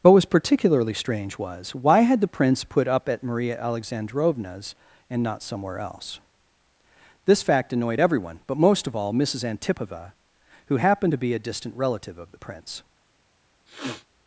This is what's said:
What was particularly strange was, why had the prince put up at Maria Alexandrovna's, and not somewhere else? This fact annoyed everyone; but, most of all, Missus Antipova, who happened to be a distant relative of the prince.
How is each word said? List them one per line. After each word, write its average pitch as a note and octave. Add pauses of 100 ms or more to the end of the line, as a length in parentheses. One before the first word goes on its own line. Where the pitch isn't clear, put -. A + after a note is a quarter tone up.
What F#3
was F#3
particularly D3+
strange G2+
was, F#2
why D3
had A#3
the G3+
prince C3
put B2+
up C3
at B2
Maria A#2+
Alexandrovna's, A2+ (340)
and B2
not A2
somewhere G2
else? - (1040)
This G3
fact C#3
annoyed A#2
everyone; A2+
but, C3+
most F#3
of A#2
all, G2+
Missus B2+
Antipova, G#2 (540)
who C#3+
happened F#3
to C#3+
be A#2+
a A2
distant A2+
relative A2+
of E2+
the -
prince. - (1400)